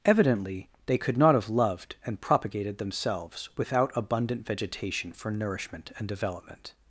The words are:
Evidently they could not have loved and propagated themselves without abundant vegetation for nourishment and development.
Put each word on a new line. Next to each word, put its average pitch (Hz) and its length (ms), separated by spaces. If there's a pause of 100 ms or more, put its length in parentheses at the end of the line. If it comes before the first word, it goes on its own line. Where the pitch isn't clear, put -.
Evidently 113 600 (200)
they 131 100
could 120 200
not 151 180
have 110 140
loved 110 460 (100)
and 110 160
propagated 104 560
themselves 95 760
without 131 400
abundant 117 500
vegetation 98 680
for - 180
nourishment 104 680
and 107 100
development. 95 680 (160)